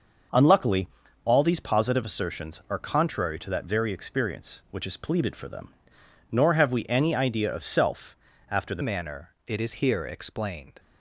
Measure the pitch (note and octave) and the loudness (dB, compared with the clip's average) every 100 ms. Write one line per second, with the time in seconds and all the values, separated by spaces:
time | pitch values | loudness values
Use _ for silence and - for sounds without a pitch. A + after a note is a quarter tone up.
0 | _ _ _ B2 D3 F#3+ A#2+ F#2+ F#2+ _ | _ _ _ 4 8 6 4 0 -2 _
1 | _ _ - B2+ D3+ F3 - G#2+ A2 B2 | _ _ 4 4 4 0 2 2 4 0
2 | G2+ - F2+ - D#2+ - _ G2 - D3 | -2 -4 -4 -4 -8 -10 _ -6 -2 0
3 | E3 - E2+ D#2 - F#2 E2+ G#2+ A2+ F#2 | 0 0 -2 -4 -4 -4 0 -2 0 -4
4 | - C3+ A2 C2+ - - _ F#2+ - - | -4 -2 -2 -4 -10 -12 _ -8 -6 -6
5 | - F3 A#2 - C2+ - G1+ _ _ _ | -2 0 0 -4 -12 -12 -14 _ _ _
6 | - _ _ A2+ D#3 D#3 C#3 A#2+ - B2 | -20 _ _ 2 4 4 2 2 0 0
7 | D#3 B2+ C3 A2 G#2 B1+ - - F#2+ - | 2 0 0 0 -2 -2 0 2 2 0
8 | - - _ _ - G2+ - F2+ B2+ F#2+ | -14 -20 _ _ -4 -4 -2 -4 -2 -4
9 | D#2+ C#2+ - _ - A2 A2+ - C#3 G2+ | -6 -12 -14 _ -6 -4 -4 0 0 0
10 | C2+ - - - G#2 E2 C2+ - _ _ | -4 -6 -6 -4 -6 -6 -14 -20 _ _